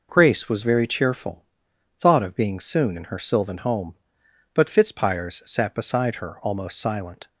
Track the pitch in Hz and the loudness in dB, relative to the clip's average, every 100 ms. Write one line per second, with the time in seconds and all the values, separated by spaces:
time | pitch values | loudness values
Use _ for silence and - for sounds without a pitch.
0 | _ - 160 101 - 107 117 117 117 - | _ 6 6 4 -2 -2 2 2 0 0
1 | 131 127 - 85 _ _ _ _ _ _ | 0 -2 -10 -12 _ _ _ _ _ _
2 | 175 156 95 - 104 95 - 165 123 85 | 4 4 0 -2 -2 -2 -2 0 0 -4
3 | 85 92 - 113 101 90 123 113 85 - | -10 -8 0 0 0 -4 -4 -4 -6 -14
4 | _ _ _ _ _ - 151 - 214 - | _ _ _ _ _ 0 4 4 2 0
5 | 98 90 87 - - - 104 - - 123 | -2 -2 -4 -6 -2 -2 -2 -4 -2 0
6 | 127 - 87 - - 101 95 - 110 107 | -2 -4 -12 -8 -6 -4 -4 -2 -2 -4
7 | 90 87 - _ | -10 -16 -20 _